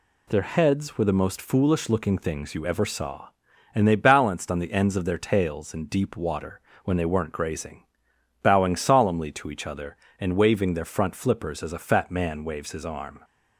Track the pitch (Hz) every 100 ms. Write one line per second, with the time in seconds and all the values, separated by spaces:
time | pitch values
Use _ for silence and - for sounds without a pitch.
0 | _ _ _ 104 90 - 156 143 147 -
1 | 104 95 95 - - 131 147 156 - 110
2 | - 95 92 73 71 - 78 87 101 -
3 | 71 69 - _ _ _ _ 113 107 107
4 | 131 139 117 87 - 87 87 101 98 95
5 | 87 85 - 104 82 73 78 80 76 98
6 | 98 - 82 73 - - _ - - 90
7 | 85 92 80 - 82 78 - - _ _
8 | _ _ _ _ 107 98 92 87 - 135
9 | 104 85 78 - 80 71 - 73 71 -
10 | _ _ 95 90 107 104 95 82 82 -
11 | 92 - 127 - 78 73 80 82 - 104
12 | - 90 87 76 80 73 71 80 82 76
13 | 69 - _ _ _